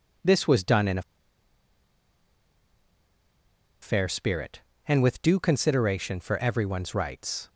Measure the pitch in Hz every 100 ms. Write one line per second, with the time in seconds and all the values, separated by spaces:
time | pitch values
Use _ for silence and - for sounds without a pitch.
0 | _ _ 175 190 - 120 - 110 101 95
1 | - _ _ _ _ _ _ _ _ _
2 | _ _ _ _ _ _ _ _ _ _
3 | _ _ _ _ _ _ _ _ - 107
4 | 92 - 113 85 69 - _ _ - 143
5 | 127 - 160 190 - 143 - 127 110 95
6 | - 92 - 107 123 117 98 92 92 107
7 | 76 65 - - -